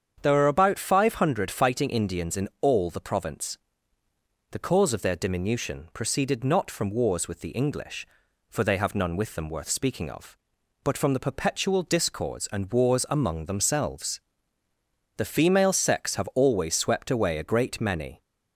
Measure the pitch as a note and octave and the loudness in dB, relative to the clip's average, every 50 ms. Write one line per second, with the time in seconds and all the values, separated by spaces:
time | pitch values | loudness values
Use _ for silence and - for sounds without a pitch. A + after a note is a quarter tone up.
0 | _ _ _ - - D3 C#3+ C#3+ C#3+ C#3+ C#3 F#3+ F#3+ G3+ F#3+ - - - G3 F#3+ | _ _ _ -2 0 2 4 6 4 4 6 6 4 4 4 0 0 2 4 4
1 | G#3+ A3+ - - G3 D#3+ B2+ G#2+ F#2+ F2+ - - C3+ C3 B2+ - C#3+ C3 - A#2 | 4 4 2 2 2 2 2 0 -2 -4 2 2 2 2 2 0 -2 0 0 0
2 | G#2+ F#2+ F#2 F2 E2+ E2+ - G2 G2 - _ _ - C#3 C3 G#2 F2+ E2+ - F#2 | 0 0 0 -2 -4 -2 -2 -4 -4 -6 _ _ 2 4 4 4 2 0 -4 -8
3 | _ - G#2+ G2 - D#2+ C#2+ - - - - _ _ _ _ _ _ _ _ _ | _ -2 -4 -2 -2 -4 -8 -8 -10 -10 -10 _ _ _ _ _ _ _ _ _
4 | _ _ _ _ _ _ _ _ _ _ - G#2 - - E3+ F#3+ G3+ E3 A#2 G2 | _ _ _ _ _ _ _ _ _ _ -10 -10 -2 2 4 4 4 4 0 0
5 | - G2 F2 F2 - G2 F#2 F2+ F2+ G#2 A#2 A#2+ - - D2 C#2 D#2+ - _ - | 0 -2 0 0 -2 -2 -2 0 0 -2 -2 -2 -4 -8 -10 -10 -12 -16 _ -6
6 | A2+ - - D3 C#3 C3 C#3 A2+ A#2+ C3 D#3+ G3 - - - - A2 G2 G2+ A#2+ | -4 -2 0 -2 0 0 0 0 2 2 2 2 0 -2 -6 -4 -4 -2 0 0
7 | B2 G#2+ F2+ E2+ - - F2 - - E2+ - A#2 C3+ D3 - - - - - - | 2 2 2 0 -2 -6 -8 -8 -8 -6 -4 -2 -2 -2 -2 -6 -10 -10 -12 -14
8 | - _ _ _ _ _ _ _ _ _ - - G#2+ G#2 G2+ F2+ G2+ G2 - G#2 | -14 _ _ _ _ _ _ _ _ _ -4 0 0 2 2 2 0 -2 0 0
9 | F#2 E2+ E2+ F#2 G#2+ - - - D#2+ D#2 D#2+ D2+ C#2+ - - - - C3+ - - | 0 0 0 -2 -4 -4 -4 -8 -6 -6 -6 -8 -6 -6 -4 -2 -2 -4 -4 -4
10 | F2 C#2+ - G1+ - - - _ _ _ _ _ _ _ _ _ _ C#3 C3 - | -8 -8 -8 -12 -16 -20 -20 _ _ _ _ _ _ _ _ _ _ -2 0 2
11 | - C#3+ C3+ B2 - C#3+ - - - G3+ - - - G3 F#3+ F#3+ E3 _ E3 E3+ | 0 2 2 0 -2 -4 -6 -2 -4 -2 -2 -2 -2 0 0 0 0 _ 0 0
12 | - - - - F2 C#2 A#1+ - - - - G2+ G2 F#2+ A#2+ A#2+ B2+ B2 B2+ B2+ | 0 -2 -4 -4 -6 -6 -4 -8 -8 -6 -4 -4 -4 0 2 4 4 4 4 2
13 | - - - D3+ C3 F2+ D#2+ D#2+ D#2+ D2+ F#2+ G2+ - - D3 D3 B2 D2+ C2+ C#2+ | 0 -2 0 0 0 0 -2 -4 -4 -4 -2 -2 0 0 0 0 -2 -2 -6 -6
14 | - - - - _ _ _ _ _ _ _ _ _ _ _ _ _ _ _ _ | -8 -8 -8 -8 _ _ _ _ _ _ _ _ _ _ _ _ _ _ _ _
15 | _ _ _ - - - - C#3+ D3+ F3 F#3+ G3 F#3+ F#3+ F3+ - - - A2 - | _ _ _ -6 -6 -2 2 2 4 6 6 6 4 4 2 2 2 2 0 0
16 | - - - - F#2+ - _ B2+ C3+ C#3 A#2 F#2 E2 E2 - - - - A#2 - | -2 -6 -4 -4 -6 -2 _ 4 4 4 4 2 0 -2 -2 -2 0 0 -2 -2
17 | - - C3+ A#2 G#2+ F2 D#2 D#2 D#2 - A2 A#2 B2+ - - - A2+ G#2 F#2 D#2+ | -2 -4 0 0 0 0 0 -4 -2 0 0 0 0 0 -4 -4 -2 -2 -2 -2
18 | C#2+ C2 - _ _ _ _ _ _ _ _ | -6 -10 -12 _ _ _ _ _ _ _ _